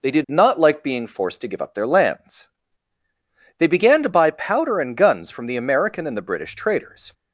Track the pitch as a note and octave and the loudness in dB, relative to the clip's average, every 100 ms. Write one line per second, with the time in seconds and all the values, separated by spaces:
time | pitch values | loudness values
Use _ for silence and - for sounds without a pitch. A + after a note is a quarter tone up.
0 | C3+ D3+ C#3 D3+ G#3+ - D#3 D3 C#3 B2+ | 0 -2 0 2 2 6 2 2 -4 -4
1 | A#2 - F#2 - A2+ F2+ C#2 G2+ A2+ F3+ | -6 -4 -4 -4 -10 -8 -8 -4 2 2
2 | B2 C2+ _ - - _ _ _ _ _ | 2 -2 _ -20 -20 _ _ _ _ _
3 | _ _ _ _ _ _ E3 F3+ A3 D4+ | _ _ _ _ _ _ 0 4 4 4
4 | C#4 F3 D#3+ D#3 - A#3 D#4 G3+ B2+ A#2+ | 2 2 2 0 -4 -2 -2 -4 -4 2
5 | G3 G2 E2+ - A#2+ B2 B2+ C3+ F#3+ - | 2 2 -6 -12 -8 -6 -2 0 -2 -6
6 | D#3+ G#2+ F#2+ E2+ D#2 - G#3+ F#3+ - - | -8 -8 -6 -8 -8 -6 -2 -2 -6 -16
7 | - _ _ | -18 _ _